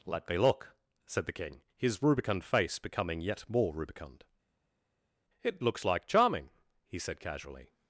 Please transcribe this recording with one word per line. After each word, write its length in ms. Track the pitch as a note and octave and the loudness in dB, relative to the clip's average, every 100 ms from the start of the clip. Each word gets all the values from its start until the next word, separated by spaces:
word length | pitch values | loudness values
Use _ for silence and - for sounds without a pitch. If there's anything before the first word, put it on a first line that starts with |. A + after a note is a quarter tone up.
"Let 220 | - E2 - | -6 -6 -2
me 100 | F2 | 4
look," 360 | B2+ - - _ _ _ | 4 4 -6 _ _ _
said 220 | - - E2 | -6 -4 -4
the 60 | |
King, 280 | - D#2+ C2 _ _ | -6 -8 -10 _ _
his 240 | B2+ G#2 | -2 2
rubicund 420 | D3 C#3+ - G2 | 2 2 2 -2
face 360 | - A#2+ F2 - | 2 2 2 -4
becoming 420 | - - F2+ E2 | -6 -4 -2 -2
yet 260 | F2+ G#2 - | -4 -6 -2
more 240 | A#2+ F#2+ | 0 0
rubicund. 540 | D2+ D2 - C#2+ - - _ _ _ _ _ _ _ _ _ _ _ | -2 -8 -8 -16 -16 -20 _ _ _ _ _ _ _ _ _ _ _
"It 220 | A#2+ F#3+ | -4 2
looks 260 | A#2+ - | 0 2
like 220 | G2+ F2 - | 0 0 4
'charming,'" 420 | G3+ A#3+ G#2+ C#2 _ _ _ _ | 4 6 2 -8 _ _ _ _
he 100 | F2+ | -8
said 220 | - D#2 | -8 -8
casually. 520 | F2 D2 D2 C2 C2 _ | -8 -8 -10 -16 -18 _